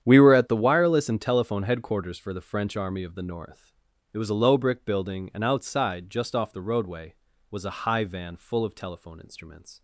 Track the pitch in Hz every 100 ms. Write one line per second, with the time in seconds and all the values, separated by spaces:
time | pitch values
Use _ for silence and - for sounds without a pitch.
0 | - 135 139 131 120 110 120 160 175 156
1 | 143 110 - 123 110 101 98 123 - 104
2 | 90 85 101 92 - 104 101 107 95 95
3 | 90 90 90 85 - - - _ _ _
4 | _ 107 107 104 120 135 127 123 - 98
5 | 92 95 92 - 113 139 - 143 120 90
6 | 87 117 117 123 110 98 92 117 95 82
7 | 80 _ _ _ _ 104 95 - 110 113
8 | 104 92 87 85 - 117 110 - 92 85
9 | 87 80 - - 80 78 - -